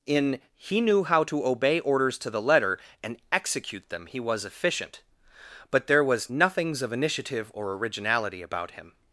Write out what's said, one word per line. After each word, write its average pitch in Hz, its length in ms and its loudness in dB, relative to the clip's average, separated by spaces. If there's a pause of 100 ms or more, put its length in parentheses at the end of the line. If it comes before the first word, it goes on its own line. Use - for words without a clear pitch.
In 143 340 0 (160)
he - 260 -2
knew 208 220 4
how 160 220 4
to 147 200 -2
obey 131 340 2
orders 131 400 2
to 127 100 -8
the 107 120 -2
letter 113 380 4 (240)
and 113 140 -8 (140)
execute - 580 -4
them 85 180 -10
he 131 120 -8
was 113 260 -2
efficient, - 560 -4 (680)
but - 180 0
there 147 160 4
was 123 280 0
nothings 160 520 0
of 117 120 -4
initiative 120 600 -4
or 104 200 -4
originality 104 680 -2
about 87 300 -6
him. 85 220 -18 (200)